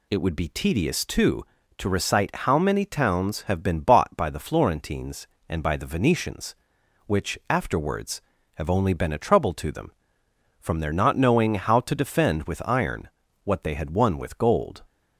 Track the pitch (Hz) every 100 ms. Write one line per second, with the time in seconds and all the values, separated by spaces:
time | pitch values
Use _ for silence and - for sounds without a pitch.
0 | _ 98 90 78 82 - 202 131 73 -
1 | - - 190 58 - _ _ - 101 92
2 | - 110 101 - - 143 196 202 196 -
3 | 120 90 95 - - 90 95 82 73 117
4 | - - 80 71 - 165 123 78 - 69
5 | 65 71 - _ _ 82 78 73 69 82
6 | 123 175 - - - - _ _ _ _
7 | - 101 - - _ 170 - 87 73 55
8 | 57 - _ _ _ - 80 92 95 85
9 | 82 76 - 202 117 - 78 64 - _
10 | _ _ _ _ _ _ - 82 76 82
11 | 120 - 127 117 110 104 107 113 - 151
12 | 139 - 147 78 78 80 - 127 80 55
13 | - _ _ _ - 95 78 73 76 85
14 | 120 73 62 - 117 92 50 - - _
15 | _